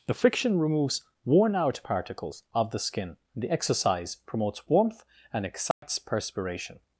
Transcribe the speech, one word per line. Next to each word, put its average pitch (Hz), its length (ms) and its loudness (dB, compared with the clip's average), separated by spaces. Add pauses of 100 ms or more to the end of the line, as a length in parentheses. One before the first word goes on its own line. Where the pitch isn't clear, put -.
The 120 60 0
friction 233 460 4
removes 156 440 2 (200)
worn 202 320 4
out 156 280 0
particles - 600 -4 (100)
of 113 180 2
the 117 80 -4
skin, 90 380 -6 (180)
the 113 160 -4
exercise 101 680 0
promotes - 520 -4
warmth 220 360 2 (280)
and 104 140 -4
excites - 520 -6
perspiration. - 800 -6 (200)